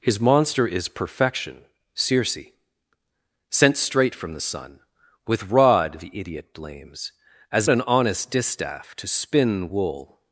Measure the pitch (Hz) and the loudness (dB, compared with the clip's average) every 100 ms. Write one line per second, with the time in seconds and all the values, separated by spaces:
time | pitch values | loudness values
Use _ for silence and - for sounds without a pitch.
0 | - 104 117 143 156 - 113 90 - - | 0 2 4 4 4 0 0 -2 -6 -8
1 | 92 - 131 - - 65 _ _ _ - | -8 0 -2 0 -10 -14 _ _ _ -8
2 | - 127 110 76 - _ _ _ _ _ | 0 0 0 -6 -12 _ _ _ _ _
3 | _ _ _ _ _ - 139 139 - 135 | _ _ _ _ _ 4 4 4 -2 0
4 | 131 - 85 78 - 73 65 69 _ _ | 0 -2 -10 -8 -8 -10 -14 -20 _ _
5 | _ _ - 110 95 123 131 104 80 78 | _ _ -4 -4 2 6 6 6 2 -6
6 | 90 104 90 76 - - 76 71 69 73 | -12 -10 -8 -10 -12 -16 -14 -14 -18 -16
7 | - _ _ _ _ 110 107 120 123 127 | -16 _ _ _ _ 0 2 2 4 2
8 | 120 92 - 131 - - 71 71 - - | 2 -2 -4 -4 -4 -6 -8 -8 -16 -14
9 | - - - 151 123 98 90 98 90 71 | -8 -8 0 2 2 0 -4 -2 -4 -4
10 | 67 _ _ | -14 _ _